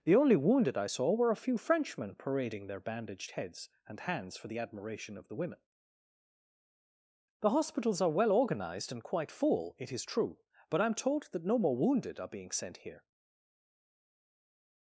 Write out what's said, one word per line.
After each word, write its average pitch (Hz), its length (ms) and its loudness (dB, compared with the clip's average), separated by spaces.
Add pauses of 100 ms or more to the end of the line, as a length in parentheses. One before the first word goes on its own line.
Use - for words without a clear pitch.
The 165 120 6
only 269 200 8
wounded 170 420 4
I 101 100 0
saw 135 300 2
were 233 160 2
a - 140 -2
few 254 120 2
Frenchmen 160 580 -2
parading 117 520 -2
their 98 120 -6
bandaged 107 520 -8
heads - 380 -8 (160)
and 107 160 -12
hands 110 360 -6
for - 100 -12
the 113 140 -6
admiration 110 580 -8
of 90 120 -16
the 107 80 -8
women. 131 220 -4 (1800)
The 208 100 4
hospitals 233 520 0
are 180 80 4
well 196 220 2
organized 107 600 0
and 120 100 -8
quite 160 280 -4
full, 104 480 0
it 131 140 -8
is 120 120 -6
true, 123 340 -2 (300)
but 160 120 0
I'm 220 140 0
told 285 380 -2
that 170 120 -6
no 220 140 2
more 156 180 2
wounded 151 440 0
are 92 80 -6
being 92 220 -10
sent - 280 -6
here. - 280 -14 (1800)